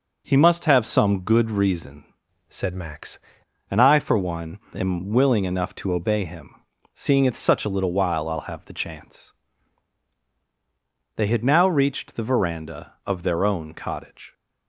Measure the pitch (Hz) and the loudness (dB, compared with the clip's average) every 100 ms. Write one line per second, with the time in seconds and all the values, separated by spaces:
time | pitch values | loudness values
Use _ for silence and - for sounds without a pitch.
0 | _ _ - 139 165 170 156 131 - - | _ _ 2 4 6 4 4 2 4 2
1 | 104 98 92 113 113 104 101 87 - 71 | 2 2 2 2 4 2 2 0 -6 -18
2 | - _ _ _ _ - 95 92 82 76 | -20 _ _ _ _ -6 -4 -4 -8 -10
3 | - - _ _ _ _ _ 101 131 151 | -10 -12 _ _ _ _ _ 2 4 4
4 | - 113 90 82 80 - _ - 92 87 | 2 0 0 -4 -8 -12 _ -4 -2 -2
5 | 92 113 139 113 92 92 90 - 95 90 | 0 2 4 2 0 -2 -4 -4 -2 -2
6 | 87 107 85 82 71 - _ _ _ - | 0 -2 -2 -8 -14 -20 _ _ _ -8
7 | - 139 135 - - 135 104 98 92 92 | 0 2 2 0 0 0 0 -2 0 0
8 | 92 80 80 80 - 80 - - - 78 | 0 -2 -2 -6 -6 -12 -12 -10 -10 -10
9 | - - - _ _ _ _ _ _ _ | -16 -20 -20 _ _ _ _ _ _ _
10 | _ _ _ _ _ _ _ _ _ _ | _ _ _ _ _ _ _ _ _ _
11 | _ - 104 117 123 156 185 156 139 - | _ -4 0 0 2 2 4 2 0 -2
12 | - - 113 127 90 82 78 78 - _ | -10 -8 -2 0 0 -2 -8 -12 -14 _
13 | - 92 87 85 101 92 78 78 - 76 | -6 -2 0 0 0 0 -6 -10 -8 -8
14 | 76 - - _ _ _ | -10 -20 -20 _ _ _